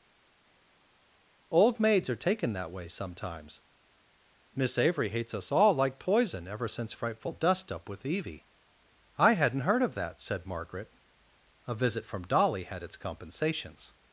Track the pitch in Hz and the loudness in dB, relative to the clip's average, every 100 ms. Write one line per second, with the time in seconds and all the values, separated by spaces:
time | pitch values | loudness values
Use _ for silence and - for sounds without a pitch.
0 | _ _ _ _ _ _ _ _ _ _ | _ _ _ _ _ _ _ _ _ _
1 | _ _ _ _ _ 165 226 233 214 202 | _ _ _ _ _ 6 6 6 4 4
2 | 131 117 175 220 131 98 82 92 87 - | 2 -2 0 0 0 -2 -4 -6 -8 -6
3 | 95 87 95 82 76 - _ _ _ _ | -6 -6 -6 -8 -12 -18 _ _ _ _
4 | _ _ _ _ _ - 131 - 143 170 | _ _ _ _ _ -2 0 4 2 2
5 | 110 113 117 104 - 143 214 147 135 - | -2 -2 -2 -6 0 4 4 4 0 0
6 | - 214 226 92 87 107 117 - 113 - | 0 2 2 -4 -8 -6 -4 -4 -6 -4
7 | 117 110 - - 165 180 - 95 - 98 | -6 -4 -10 0 2 2 -2 -8 -8 -8
8 | 135 190 117 76 _ _ _ _ _ _ | -4 -4 -6 -12 _ _ _ _ _ _
9 | _ - 180 196 135 131 131 240 233 104 | _ 4 4 6 2 2 0 2 0 -2
10 | 85 - - 98 85 85 82 90 110 _ | -6 -6 -4 -4 -4 -6 -6 -10 -12 _
11 | _ _ _ _ _ _ - 110 123 107 | _ _ _ _ _ _ -8 0 0 0
12 | - 101 90 143 196 101 87 92 85 - | -6 -10 0 2 2 0 -6 -10 -10 -8
13 | 95 82 78 - 156 156 - 80 - _ | -8 -8 -10 -2 -2 -2 -8 -16 -20 _
14 | _ | _